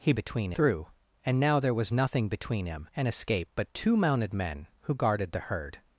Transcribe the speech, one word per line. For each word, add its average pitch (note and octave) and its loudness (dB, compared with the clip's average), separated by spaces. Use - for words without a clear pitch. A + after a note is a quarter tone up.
He D3+ 4
between G2+ -2
through, F2+ 0
and C3 2
now D3 4
there C3 0
was A2 0
nothing B2 0
between G2+ -4
him D#2+ -8
and C3+ 0
escape G2+ 0
but - -4
two A3+ 2
mounted C3+ 2
men E2 -4
who - -4
guarded G#2+ 0
the - -4
herd. D2+ -6